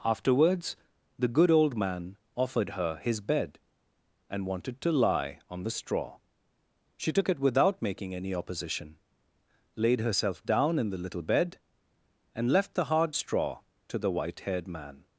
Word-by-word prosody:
Afterwards, 145 +10 +3 0.4
the 125 - +3
good 165 +9 +5
old 155 -6 +5
man 95 -2 -3 0.2
offered 130 -5 0
her 85 -5 -2
his 115 +3 -2
bed, 100 - -1 0.7
and 100 -1 -4
wanted 110 +8 -6
to 170 - +2
lie 80 - +2
on 90 0 -8
the 110 - -3
straw. - - -3 0.8
She 160 - -1
took 195 +5 +2
it 180 -7 +1
without 140 +9 +4
making 95 -3 -4
any 95 +1 -4
opposition, 80 -3 -5 0.8
laid 115 +2 +3
herself 105 -4 0
down 145 +9 +2
in 110 -6 0
the 95 -2 -5
little 90 -2 -6
bed, - - +1 0.8
and 120 +3 0
left 195 +1 +3
the 180 -4 +2
hard 155 -1 +2
straw - - -1 0.3
to - - -3
the - - 0
white - - -4
haired 90 -3 -3
man. 70 -6 -11
110 Hz, 160 wpm, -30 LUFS, 90-140 Hz, 0.8 s, good